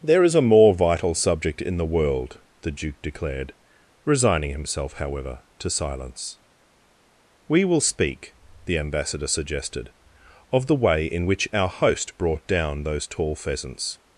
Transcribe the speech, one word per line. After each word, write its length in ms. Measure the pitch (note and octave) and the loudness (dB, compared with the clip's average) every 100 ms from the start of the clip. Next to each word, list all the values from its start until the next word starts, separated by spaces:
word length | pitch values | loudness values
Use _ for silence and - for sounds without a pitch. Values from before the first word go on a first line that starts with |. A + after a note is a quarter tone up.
"There 200 | D#3 F3 | 4 4
is 100 | F3 | 6
a 80 | D#3+ | 6
more 320 | B2 A2 A2 | 8 10 8
vital 400 | F2 E2+ E2+ F2+ | 8 2 2 0
subject 480 | E2 F#2+ E2 E2 - | 0 0 0 -2 -4
in 160 | - F2 | -6 -4
the 80 | |
world," 540 | D#2+ E2 D2 C2 B1+ - _ _ | 0 0 0 0 -6 -14 _ _
the 100 | E2 | -8
Duke 320 | C#2+ D#2 C#2+ | -6 -10 -8
declared, 500 | D#2+ - D#2 C2+ C2+ - _ _ _ _ | -12 -8 -8 -6 -10 -14 _ _ _ _
resigning 460 | D3+ C#3+ A#2+ E2+ D2 | 0 2 4 2 -2
himself, 440 | C#2 D2 - C#2 | -6 -8 -6 -8
however, 480 | - C#2+ C#2+ C2 B1 _ _ | -8 -8 -6 -8 -12 _ _
to 100 | F2+ | -6
silence. 720 | - D2+ C2+ C2 - - - _ _ _ _ _ _ _ _ _ _ - | -4 -6 -8 -12 -14 -16 -16 _ _ _ _ _ _ _ _ _ _ 0
"We 160 | D#3+ | 2
will 160 | F#3+ E3 | 4 2
speak," 560 | - - D#2 C2 - _ - - | 0 0 -2 -2 -18 _ -20 -16
the 140 | - D#2+ | -4 -2
Ambassador 480 | D2 D2 C#2 D2 D2 | -2 -4 -4 -6 -4
suggested, 640 | - D2 C#2+ - - A#1+ _ _ _ - - _ | -4 -4 -6 -6 -10 -12 _ _ _ -20 -20 _
"of 140 | C3 C3 | -2 2
the 100 | D3 | 2
way 280 | A2 D#2+ | 4 2
in 220 | D#2+ F2 F2 | 0 -2 0
which 220 | G2 - | 0 0
our 160 | G#2+ F2+ | 0 -2
host 480 | - C3+ D2+ - - | 2 0 0 -6 -2
brought 300 | E2+ D#2 - | -2 -2 -2
down 380 | F2+ D#2 D2 | 0 0 -4
those 240 | D2+ D2+ - | -4 -6 -6
tall 260 | - D#2 | -4 -4
pheasants." 640 | D2+ D#2+ C2+ C2 - - - _ | -4 -6 -6 -8 -10 -12 -12 _